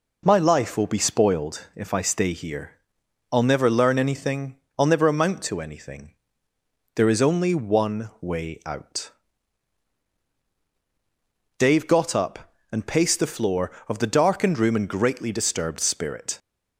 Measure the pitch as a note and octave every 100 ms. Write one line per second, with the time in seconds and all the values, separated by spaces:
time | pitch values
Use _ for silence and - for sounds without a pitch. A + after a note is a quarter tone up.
0 | _ _ F3+ G3+ E3 D#3+ A2+ - G#2 G#2
1 | - - G#2 F2 D2+ - - - G#2 F#2+
2 | F#2 - F#2 E2+ E2 C#2+ C#2+ _ _ _
3 | _ _ _ B2 B2 C3+ B2+ A2+ B2+ C3
4 | C3+ C3+ C#3+ C3+ C3+ - _ - C#3+ D#3+
5 | D#3 D3+ E3 F#3+ - F2+ D#2 D2+ - C#2
6 | D2 _ _ _ _ _ _ _ _ -
7 | A2 A2 C#3 F3 F3+ E3+ G#2 G#2+ G#2+ G#2+
8 | A2 _ F2 E2 E2 D#2 D#2+ C#2+ - -
9 | - _ _ _ _ _ _ _ _ _
10 | _ _ _ _ _ _ _ _ _ _
11 | _ _ _ _ _ _ C3 D3+ - E3
12 | D#3+ G#2+ F2+ - - _ _ A2+ - D#3
13 | E3+ - D#3 - A2 F2+ F2+ - - G#2
14 | A#2 D3 E3+ F3+ G3 C#3 A2+ A2+ G2 F#2+
15 | A#2+ C3+ A#2+ G2 - - E2 D2+ - -
16 | D#2 B1+ - - _ _ _